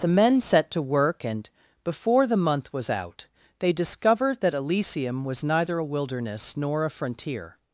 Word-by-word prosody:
The 175 Hz, -, +1 dB
men 225 Hz, +9 st, +6 dB
set 160 Hz, -9 st, +3 dB
to 165 Hz, -, -1 dB
work 145 Hz, +3 st, +1 dB
and, 110 Hz, -2 st, -5 dB, 0.4 s
before 230 Hz, -, +3 dB
the 230 Hz, -6 st, +2 dB
month 145 Hz, -5 st, 0 dB
was 130 Hz, -5 st, -5 dB
out, 85 Hz, -2 st, -5 dB, 0.3 s
they 180 Hz, -1 st, +3 dB
discovered 225 Hz, -, +1 dB
that 180 Hz, -3 st, +2 dB
Elysium 140 Hz, -4 st, -2 dB
was 130 Hz, 0 st, -5 dB
neither 165 Hz, +3 st, +1 dB
a 165 Hz, -, -2 dB
wilderness 130 Hz, -7 st, -5 dB
nor 145 Hz, +2 st, -1 dB
a 155 Hz, -, -3 dB
frontier. 120 Hz, -6 st, -7 dB
155 Hz, 170 wpm, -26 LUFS, 135-180 Hz, 0.4 s, men